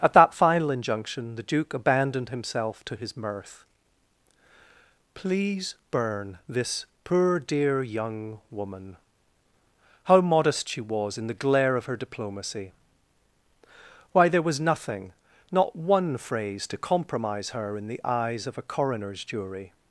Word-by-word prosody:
At -, -, +6 dB
that 165 Hz, -2 st, +11 dB
final 165 Hz, -4 st, +5 dB
injunction, 115 Hz, -1 st, -4 dB
the 115 Hz, -, -9 dB
Duke 150 Hz, +3 st, -1 dB
abandoned 135 Hz, -3 st, +2 dB
himself 115 Hz, -3 st, -4 dB
to -, -, -7 dB
his -, -, -9 dB
mirth. 105 Hz, -3 st, -9 dB, 1.5 s
"Please 190 Hz, 0 st, -2 dB, 0.2 s
burn 100 Hz, -5 st, -3 dB
this." 125 Hz, -1 st, -2 dB, 0.2 s
Poor 180 Hz, 0 st, +3 dB
dear 140 Hz, -1 st, +1 dB
young 110 Hz, -2 st, -6 dB
woman, 95 Hz, -3 st, -10 dB, 1.1 s
how 185 Hz, 0 st, +9 dB
modest 160 Hz, -4 st, +3 dB
she -, -, -4 dB
was 105 Hz, -2 st, -3 dB
in 115 Hz, -, -6 dB
the 115 Hz, +1 st, -6 dB
glare 135 Hz, -1 st, +4 dB
of 125 Hz, -, -2 dB
her 125 Hz, -2 st, -4 dB
diplomacy! 100 Hz, -6 st, -8 dB, 1.4 s
Why 175 Hz, -2 st, +8 dB
there 175 Hz, -1 st, +4 dB
was 160 Hz, -4 st, 0 dB
nothing, 100 Hz, -, -2 dB, 0.4 s
not 185 Hz, +1 st, +3 dB
one 175 Hz, -4 st, +2 dB
phrase, 105 Hz, -4 st, -5 dB
to -, -, -7 dB
compromise 110 Hz, -, -2 dB
her 105 Hz, -4 st, -6 dB
in 105 Hz, 0 st, -9 dB
the 120 Hz, +3 st, -7 dB
eyes 115 Hz, -3 st, -1 dB
of -, -, -8 dB
a -, -, -8 dB
coroner's 105 Hz, -, -3 dB
jury! 95 Hz, -4 st, -8 dB
120 Hz, 135 wpm, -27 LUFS, 105-155 Hz, 1.5 s, that